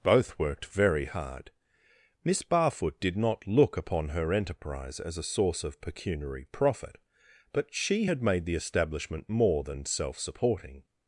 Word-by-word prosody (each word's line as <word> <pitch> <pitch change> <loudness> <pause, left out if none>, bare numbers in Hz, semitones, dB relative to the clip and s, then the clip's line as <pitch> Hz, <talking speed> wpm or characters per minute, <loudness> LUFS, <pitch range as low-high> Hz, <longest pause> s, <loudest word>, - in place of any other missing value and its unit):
Both - - +5
worked 70 -2 -2
very 95 -8 +3
hard. 65 - -8 0.7
Miss 185 +4 +2
Barfoot 165 -5 +2
did 95 -2 0
not 110 -1 0
look 125 +7 +6
upon 80 -5 -2
her 80 +1 -1
enterprise 75 -9 -3
as 85 0 -7
a 80 - -6
source - - +1
of - - -8
pecuniary 70 -3 -6
profit, 140 -5 0 0.6
but - - -1
she 205 +2 +2
had 175 - +1
made 90 -6 +2
the 85 -1 -2
establishment 80 0 -2
more 110 -9 +4
than 70 0 -9
self - - -2
supporting. 65 +1 -2
85 Hz, 150 wpm, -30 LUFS, 75-115 Hz, 0.7 s, look